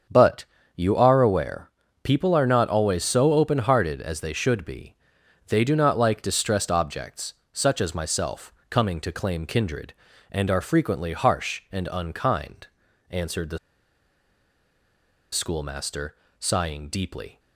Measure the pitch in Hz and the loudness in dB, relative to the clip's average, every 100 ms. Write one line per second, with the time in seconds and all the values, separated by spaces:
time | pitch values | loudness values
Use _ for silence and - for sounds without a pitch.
0 | _ 127 101 - - _ _ - 90 110 | _ 6 6 4 -20 _ _ -2 0 6
1 | 123 131 120 90 65 50 - _ _ _ | 6 6 4 2 -2 -8 -16 _ _ _
2 | - 143 185 165 127 123 113 107 107 87 | 0 0 2 2 4 4 4 2 2 0
3 | - 127 147 151 151 147 110 127 82 69 | 0 2 4 4 2 0 2 2 2 -4
4 | 60 82 80 78 131 117 78 64 - _ | -8 -8 -6 -2 0 0 -4 -12 -14 _
5 | _ _ _ _ - 107 120 156 147 113 | _ _ _ _ -2 0 2 4 2 4
6 | 117 107 98 - - 104 - 85 78 71 | 2 0 -4 -4 0 -2 2 0 0 -6
7 | 60 - - _ _ - 139 131 92 82 | -12 -12 -14 _ _ -2 0 0 -4 -4
8 | 80 - 78 52 - _ _ 123 107 82 | -4 -4 -4 -6 -16 _ _ 0 0 -2
9 | 92 - 101 82 80 120 98 71 - - | -8 -6 -4 -4 -2 -2 -2 -6 -14 -20
10 | _ _ _ 98 98 92 - 165 151 90 | _ _ _ -4 0 0 2 0 0 -4
11 | 85 78 127 78 - - _ 95 87 92 | -4 2 2 2 -4 -10 _ -8 -6 -6
12 | 85 - 135 90 - - - _ _ _ | -6 -2 -2 -2 -4 -18 -20 _ _ _
13 | _ 90 85 - 80 82 _ _ _ _ | _ -6 -4 -6 -6 -8 _ _ _ _
14 | _ _ _ _ _ _ _ _ _ _ | _ _ _ _ _ _ _ _ _ _
15 | _ _ _ - - 98 71 69 - 73 | _ _ _ -6 -4 -4 -6 -8 -8 -8
16 | 73 _ _ _ - 98 85 73 73 101 | -10 _ _ _ -2 -2 -2 -6 -8 -6
17 | 90 - 98 _ _ | -6 -8 -16 _ _